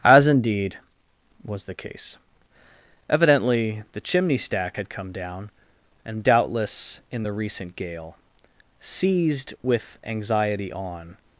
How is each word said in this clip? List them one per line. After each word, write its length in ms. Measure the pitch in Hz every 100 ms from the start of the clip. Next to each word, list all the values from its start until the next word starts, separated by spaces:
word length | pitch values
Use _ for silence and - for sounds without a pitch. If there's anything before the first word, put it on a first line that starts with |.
As 240 | - 139 143
indeed 500 | 139 113 101 98 - _ _ _ _ _ _
was 220 | - 101
the 100 | -
case; 420 | 95 - - - - _ _ _ _ _ _ _ _ -
evidently 760 | 156 165 143 113 120 110 107 -
the 80 | -
chimney 360 | - 180 185 127
stack 400 | - 101 90 -
had 140 | 101
come 220 | - 95
down, 380 | 95 90 92 104 _ _ _ _ _ -
and 180 | 110
doubtless 800 | 107 120 73 113 107 - - - _
in 120 | 120
the 100 | 107
recent 420 | 104 107 - 87
gale. 420 | - 90 85 80 - _ _ _ _ _ _
Seized 760 | - - 190 185 165 139 - -
with 360 | 127 120 - -
anxiety 680 | - 110 104 107 107 101 98
on 460 | - 92 87 85 87 _